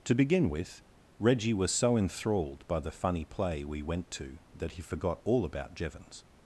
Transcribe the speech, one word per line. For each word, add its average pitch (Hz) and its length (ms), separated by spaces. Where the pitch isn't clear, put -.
To 123 100
begin 139 340
with, 78 320
Reggie 113 340
was 95 180
so 120 240
enthralled 92 720
by 82 120
the 78 120
funny 87 320
play 82 400
we 76 200
went 85 280
to 67 280
that - 180
he - 80
forgot 85 420
all 113 220
about 73 300
Jevons. - 480